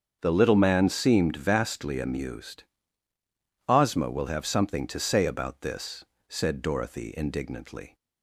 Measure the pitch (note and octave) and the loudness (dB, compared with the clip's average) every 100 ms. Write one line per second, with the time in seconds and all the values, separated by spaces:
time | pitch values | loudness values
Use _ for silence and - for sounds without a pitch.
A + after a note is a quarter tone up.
0 | _ _ F2 F2 A#2 G#2 F#2+ F#2 F#2+ - | _ _ 0 4 6 6 6 6 2 2
1 | C3+ A2 E2 C#2+ C#2+ G#2+ A2+ - C#2+ C2 | 4 4 4 0 0 0 0 -6 -6 -4
2 | B1+ C2 B1+ A1+ - - _ _ _ _ | -4 -4 -6 -10 -14 -20 _ _ _ _
3 | _ _ _ _ _ _ - C3 C3+ F2+ | _ _ _ _ _ _ 2 4 4 0
4 | B1+ C2 C#2+ D#2+ - G#2 G2+ D2 C2+ D2+ | -2 -4 -4 -4 -2 0 0 -2 -6 -6
5 | - A2+ E2+ C2+ C2 - D2+ - - - | 0 2 2 -2 -8 -6 -10 -8 -12 -14
6 | - _ _ - E2 C#2 D#2 C#2 A#1+ - | -20 _ _ -4 -4 -2 -4 -4 -6 -10
7 | A1+ - D2+ D2 C2 B1 - - - _ | -10 -6 -4 -4 -8 -10 -12 -16 -16 _
8 | _ _ | _ _